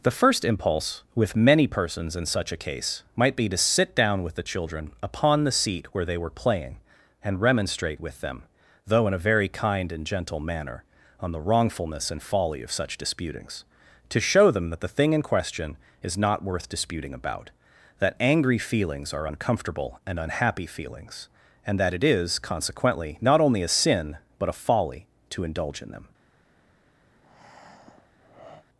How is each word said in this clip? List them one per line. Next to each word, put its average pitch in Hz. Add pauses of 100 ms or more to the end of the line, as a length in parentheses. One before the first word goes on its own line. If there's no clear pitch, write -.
The 123
first 254
impulse - (100)
with 110
many 135
persons 85
in 85
such -
a 82
case - (120)
might 131
be 117
to 92
sit -
down 104
with 82
the -
children 80 (100)
upon 147
the 139
seat -
where 92
they 85
were 85
playing, 82 (460)
and 98
remonstrate 95
with 80
them, 67 (460)
though 110
in 98
a 90
very 107
kind 95
and 80
gentle 87
manner, 76 (340)
on 87
the 80
wrongfulness 95
and 78
folly 80
of 58
such -
disputings, - (460)
to -
show 196
them 87
that 82
the 87
thing 151
in 156
question 85 (260)
is 87
not 104
worth 92
disputing 78
about, 64 (480)
that -
angry 127
feelings 80
are 76
uncomfortable 78
and 87
unhappy 87
feelings, - (380)
and 101
that 90
it 90
is, 92
consequently, 82
not 139
only 123
a 82
sin, 80 (200)
but 92
a -
folly 87 (240)
to 95
indulge 78
in -
them. - (2750)